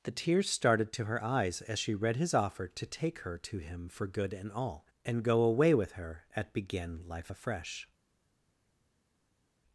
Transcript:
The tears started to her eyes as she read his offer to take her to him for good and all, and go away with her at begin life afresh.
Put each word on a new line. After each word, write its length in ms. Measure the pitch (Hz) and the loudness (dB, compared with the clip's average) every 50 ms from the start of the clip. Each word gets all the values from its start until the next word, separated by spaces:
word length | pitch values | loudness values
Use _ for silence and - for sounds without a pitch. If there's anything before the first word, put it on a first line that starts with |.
| _ | _
The 80 | - | -8
tears 380 | 113 - - 160 170 190 196 - | -8 -4 0 2 2 2 2 0
started 420 | - - - 123 113 110 110 107 - | -2 2 6 6 6 6 4 -2 -2
to 120 | - 104 | -6 -2
her 180 | 104 113 113 107 | -2 -2 -2 -2
eyes 380 | 113 131 131 101 90 87 - | 0 0 2 2 0 -2 -4
as 180 | - - 110 | -6 -6 -4
she 160 | - - - 107 | -2 -2 -2 -2
read 220 | 95 110 113 113 | 0 0 0 0
his 180 | 127 170 170 - | 0 0 2 2
offer 340 | 123 104 98 - - 92 | 2 2 2 -2 -6 -10
to 180 | 90 _ - 117 | -8 _ -10 -10
take 340 | - - - 160 165 165 - | -10 -6 -4 -4 -4 -4 -6
her 180 | - 90 85 | -8 -8 -8
to 200 | 85 - - - | -8 -8 -8 -8
him 320 | 95 76 78 87 87 87 87 | -8 -8 -8 -10 -10 -10 -12
for 180 | - - 107 | -8 -8 -8
good 240 | 95 87 107 98 95 | -4 -2 -4 -4 -2
and 200 | 104 95 98 107 | -4 -8 -10 -6
all, 340 | 98 113 131 127 139 - _ _ _ _ _ | -4 -4 -4 -4 -6 -8 _ _ _ _ _
and 200 | - 120 120 110 | -2 -2 0 2
go 180 | 120 113 117 | 4 6 6
away 320 | 117 113 113 123 151 170 160 | 6 6 6 6 8 8 8
with 180 | 120 95 - | 6 4 0
her 320 | - 92 85 82 80 82 _ _ - | -4 -10 -10 -10 -10 -12 _ _ -6
at 180 | 107 107 - _ | -6 -6 -2 _
begin 480 | 110 98 - - 90 87 85 85 82 87 | -4 -4 -2 -4 -4 -4 -4 -8 -10 -8
life 260 | 85 82 85 82 - | -8 -10 -10 -8 -10
afresh. 580 | 98 - - 127 110 85 76 - - - - _ _ _ _ _ _ _ _ _ _ _ _ _ _ _ _ _ _ _ _ _ _ _ _ _ _ _ _ _ _ _ _ _ _ _ _ _ | -14 -8 -4 -4 -4 -4 -6 -10 -12 -12 -14 _ _ _ _ _ _ _ _ _ _ _ _ _ _ _ _ _ _ _ _ _ _ _ _ _ _ _ _ _ _ _ _ _ _ _ _ _